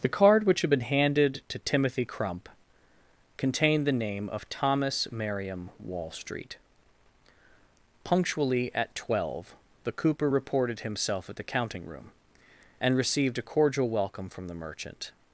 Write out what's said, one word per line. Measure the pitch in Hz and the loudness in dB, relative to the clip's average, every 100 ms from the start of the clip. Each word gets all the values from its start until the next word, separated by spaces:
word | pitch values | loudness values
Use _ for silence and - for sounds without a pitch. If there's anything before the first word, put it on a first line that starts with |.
THE | 139 | 0
card | - 196 214 208 | 6 8 8 6
which | 180 | 2
had | 151 | 4
been | 139 | 2
handed | 117 139 143 143 143 135 _ | 2 2 4 4 4 2 _
to | 120 | -8
Timothy | - 139 135 - | 0 2 2 0
Crump | 120 - 101 90 - - _ _ _ _ _ _ _ - | -4 -4 -4 -4 -10 -20 _ _ _ _ _ _ _ -2
contained | 131 127 156 156 | -2 2 2 4
the | 143 | 2
name | 127 110 101 104 | 0 -2 -4 -6
of | 107 - | -8 -8
Thomas | - 139 139 135 - - | -2 0 2 0 -2 -4
Merriam, | 110 107 101 95 92 90 - | -4 -4 -4 -4 -8 -10 -12
Wall | - 90 80 | -8 -8 -8
Street. | - - 80 - - _ _ _ _ _ _ _ _ - - _ _ _ _ | -10 -10 -10 -10 -16 _ _ _ _ _ _ _ _ -20 -20 _ _ _ _
Punctually | - 180 175 - 135 123 123 | 0 0 2 0 0 0 -2
at | - 117 | -4 -4
twelve, | - - 110 80 69 - - _ _ | -6 -2 0 0 -6 -10 -20 _ _
the | - | -8
cooper | - 160 147 147 | 0 0 2 0
reported | 135 - 135 123 113 | 0 0 0 0 -2
himself | 110 104 - 98 - | -6 -4 -2 -4 -4
at | - | -12
the | |
counting | - 127 117 95 87 | -4 -2 -2 -6 -10
room, | 71 - _ _ _ - - - _ | -14 -16 _ _ _ -20 -20 -20 _
and | 127 127 | 2 2
received | 120 - 135 120 | 2 2 0 0
a | |
cordial | - - 151 139 123 | -2 2 4 4 0
welcome | 110 98 - 95 | 0 -2 -4 -10
from | - 90 | -8 -10
the | |
merchant. | 85 80 73 - - - _ _ | -8 -10 -10 -12 -12 -14 _ _